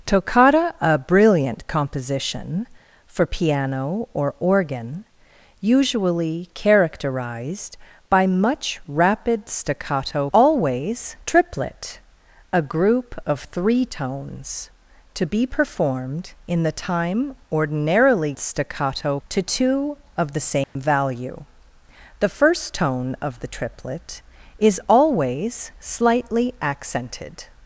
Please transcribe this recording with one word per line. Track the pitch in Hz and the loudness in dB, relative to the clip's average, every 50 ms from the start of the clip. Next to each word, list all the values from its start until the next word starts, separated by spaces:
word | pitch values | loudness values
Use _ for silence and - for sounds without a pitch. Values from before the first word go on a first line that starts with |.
| - | 0
Toccata | - 202 190 - - - 247 247 277 285 320 339 339 - - | 2 0 2 2 2 4 6 8 8 6 4 2 0 -2 0
a | - 160 156 | 2 2 2
brilliant | 143 131 - 175 196 208 220 202 160 135 131 113 - - | 2 2 2 4 6 8 6 6 4 2 0 -4 -8 -10
composition | - - 156 143 139 - 143 127 131 139 135 - - - 120 - - 147 190 240 - - - _ _ _ _ _ | -4 -2 -2 -2 -2 -4 -8 -4 -4 -4 -4 -4 -6 -8 -8 -8 -4 -4 -4 -4 -6 -12 -20 _ _ _ _ _
for | _ - - 170 | _ 0 0 0
piano | - - - 175 156 143 139 135 135 135 135 135 143 180 220 233 _ _ | 0 2 0 0 0 2 0 0 -2 -2 -4 -4 -4 -4 -6 -6 _ _
or | 156 143 143 - _ | -2 -2 -2 -4 _
organ, | 165 180 196 196 185 139 135 120 113 117 143 185 226 _ _ _ _ _ _ - _ _ _ _ | 0 2 2 2 2 -2 -6 -8 -8 -8 -10 -10 -12 _ _ _ _ _ _ -20 _ _ _ _
usually | 185 214 247 269 277 254 - 226 190 180 170 170 165 160 160 170 180 _ _ | 2 4 4 4 4 2 0 0 0 0 0 0 -2 -2 -4 -6 -8 _ _
characterized | - - 208 214 208 180 156 - - - 139 131 131 123 120 117 117 120 139 190 208 - - - - - - - - _ _ | -2 2 4 6 6 4 2 0 -6 -6 -4 -4 -4 -6 -6 -8 -8 -8 -8 -8 -10 -12 -16 -16 -20 -20 -20 -20 -20 _ _
by | 196 190 190 | 4 4 4
much | 190 185 185 196 226 302 - - - - - - | 4 2 2 2 2 0 -2 -6 -10 -8 -10 -12
rapid | - 143 151 170 185 214 - - 240 233 220 214 | -6 2 2 4 4 2 0 0 -2 -2 -2 -4
staccato | - - - - - 139 _ - - 147 135 131 - - 147 143 143 | -8 -8 -6 -4 -4 -6 _ -4 -4 -2 -2 -2 -2 -2 -2 -2 4
always. | - 214 254 302 320 262 175 139 127 123 143 190 233 - - - - - - | 4 6 6 6 4 4 2 0 0 -2 -4 -4 -6 -4 -6 -10 -10 -10 -8
Triplet | - - 339 330 - - - 131 - - - - - - - _ _ _ _ _ _ _ - _ _ | 4 4 4 4 4 -4 -6 -6 -6 -6 -12 -14 -14 -14 -18 _ _ _ _ _ _ _ -20 _ _
a | - 175 | 0 0
group | 151 135 - 160 180 208 233 254 247 _ - - - | 0 0 0 2 4 4 4 2 0 _ -12 -8 -4
of | 165 147 135 - - | -4 -4 -4 -4 -10
three | - 175 180 220 240 247 254 | -6 -2 0 2 2 2 0
tones, | - - - 139 127 135 139 139 139 127 127 135 - - - - - _ _ _ _ - - _ _ _ | -2 -4 -6 -6 -6 -6 -8 -10 -10 -12 -12 -12 -10 -10 -12 -12 -14 _ _ _ _ -20 -20 _ _ _
to | - 185 | -4 -4
be | 151 - 214 247 | -2 0 -2 -2
performed | 254 - - 294 - - - 170 143 131 127 127 131 139 165 185 - - - - - | -2 0 -2 -2 -2 0 -2 0 0 0 -2 -4 -6 -8 -8 -10 -12 -18 -18 -6 -2
in | 175 170 | -2 0
the | 165 160 | 0 0
time | - - - - 175 170 170 170 185 226 277 285 254 _ - _ | -2 -4 -6 -4 -2 -2 -2 -2 -2 -2 -2 -4 -8 _ -10 _
ordinarily | - 156 156 147 156 151 151 156 175 214 254 277 247 180 156 147 139 | -2 -2 -2 -2 -2 -2 0 2 4 4 4 4 4 2 0 -2 -4
staccato | - - - - - 143 _ - - 151 135 131 - - 147 139 139 - - | -6 -8 -6 -4 -4 -6 _ -4 -4 -4 -2 -2 -2 -2 -2 -2 -2 -6 -4
to | - 202 | -4 -4
two | 180 - - - 254 254 269 277 277 294 294 - - - _ | -2 -2 -2 0 2 2 2 0 -2 -4 -6 -10 -16 -10 _
of | - 170 143 | -4 -4 -2
the | 143 151 | -2 -4
same | - - - 143 135 _ _ 135 | -4 -2 -2 -2 -2 _ _ -6
value. | 131 151 147 139 139 135 127 117 123 131 - 165 147 - - - - - - - _ - - - - - - - | 0 0 2 2 2 -2 -4 -6 -8 -10 -12 -14 -18 -20 -20 -20 -20 -20 -20 -20 _ -20 -20 -20 -20 -20 -4 -2
The | 202 196 | -2 -2
first | - - 285 311 349 - - - | 2 2 4 4 4 2 -4 -8
tone | - - 180 139 131 127 127 127 131 - | -4 -2 -2 -2 0 -2 -4 -6 -6 -4
of | - 143 123 - | -6 -8 -6 -8
the | - - | -12 -12
triplet | - - 135 113 - - - 127 135 170 - - - - - - - - - - - - | -8 -8 -8 -8 -8 -10 -12 -10 -10 -10 -12 -16 -18 -18 -18 -20 -20 -20 -20 -20 -4 2
is | 208 214 190 - - | 2 4 4 2 2
always | - 208 247 294 320 269 180 139 123 123 139 185 233 - - - - - - | 4 6 6 6 4 4 2 0 0 -2 -4 -4 -6 -6 -8 -10 -10 -14 -14
slightly | - - - - 233 233 233 247 - - 220 233 247 247 - - | -10 -10 -4 0 2 2 2 2 -2 -2 -2 -2 -2 -2 -4 -4
accented. | 156 147 139 - - - - 131 123 120 - - - 78 85 - - - - - - | -4 -4 -4 -6 -8 -6 -6 -6 -6 -6 -12 -14 -14 -16 -16 -18 -20 -20 -20 -20 -20